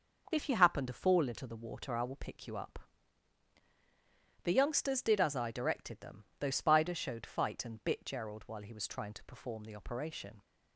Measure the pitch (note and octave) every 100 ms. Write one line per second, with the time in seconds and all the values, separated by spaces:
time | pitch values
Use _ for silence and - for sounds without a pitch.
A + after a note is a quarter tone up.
0 | _ _ - D#4 - G#3+ F3+ D#3+ C3 -
1 | F#3 F#3 C3 A2+ A#2+ A2+ A2+ A#2 - A#2+
2 | B2 C#3 - - - G#2+ G2+ - - _
3 | _ _ _ _ _ _ _ _ _ _
4 | _ _ _ _ - G#3 C#4+ D4+ - C4+
5 | - G3+ D#3+ C#3 A#2+ A#2+ C3 - - -
6 | G#2 G2 - _ C#3+ - - D#3 D#3+ F3
7 | - A#2 - - B2 G2+ A#2 A2+ - -
8 | - C3 A2 G#2+ - G#2+ G#2 A2 - -
9 | G#2 A2 - A#2+ B2+ A2 G#2+ G#2 - B2
10 | D#3 - G2+ G#2 _ _ _